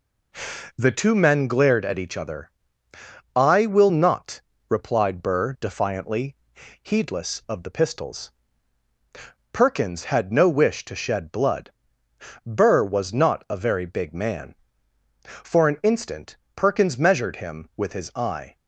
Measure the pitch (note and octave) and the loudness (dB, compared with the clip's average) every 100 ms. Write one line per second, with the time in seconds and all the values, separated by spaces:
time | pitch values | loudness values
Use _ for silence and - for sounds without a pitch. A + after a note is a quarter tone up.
0 | _ _ _ - - - - - A2+ A2 | _ _ _ -14 -14 -14 -14 0 0 2
1 | G#3 A3 D#3+ D3 C3 B2 C#3 A#2 G2 G2 | 0 4 4 4 0 2 4 2 0 -6
2 | F2+ G2 D#2 D2+ - _ _ _ _ - | -6 -8 -8 -10 -14 _ _ _ _ -20
3 | - - _ B2 C#3 F#3+ A3 G3 G3+ D#3+ | -20 -20 _ 2 4 4 4 4 4 4
4 | F3 - - - _ _ _ A2 - A#2 | 2 0 -8 -20 _ _ _ -4 0 0
5 | G2+ F#2 F#2+ F2+ A#2 C3+ G#2 - G2 F#2+ | 0 0 -2 0 -2 -4 -8 -2 -2 -2
6 | - A2 C#3 _ _ - - _ - G#3+ | -4 -4 -4 _ _ -20 -20 _ -4 -2
7 | F3+ F2+ E2+ - - G#2 F2+ - D#3 - | -2 -6 -6 -10 -8 -8 -8 -2 -2 -2
8 | C#2 - - _ _ _ _ _ _ _ | -10 -10 -18 _ _ _ _ _ _ _
9 | _ - - _ _ - C4 C4 G2+ E2+ | _ -20 -20 _ _ 2 2 2 -4 -6
10 | - C3 F#2+ A#2+ F3+ C#3+ C#3 - - G2+ | -2 -2 0 4 4 4 2 0 -12 -8
11 | - G#2 D#2+ G#2+ C3 D2 - _ _ _ | -4 -4 -4 -2 -2 -2 -8 _ _ _
12 | _ _ - - A#2 A2 A3+ D#3+ G2+ G2 | _ _ -20 -16 -8 2 4 4 2 -2
13 | F#2 A#2 D#3 G#2 _ G2 A2+ F#2+ F2+ G2 | -2 2 2 0 _ -4 -2 -2 -4 -6
14 | E2 E2 A2 F2 C#2 _ _ _ _ _ | -6 -4 -4 -6 -10 _ _ _ _ _
15 | _ _ - - - E3+ D#3 D3 G#3+ A3+ | _ _ -20 -20 0 4 4 2 0 0
16 | - D#2 D#2 - _ - G3 G3+ F#3+ A#2+ | -4 -12 -12 -20 _ 0 0 2 0 2
17 | E3+ D#3+ G#2 - F2 D#2 D#2+ - G2 G2 | 2 2 -2 -8 -12 -12 -14 -6 -4 -4
18 | E2 - A#2 D#2 C2+ _ | -8 -6 -4 -6 -10 _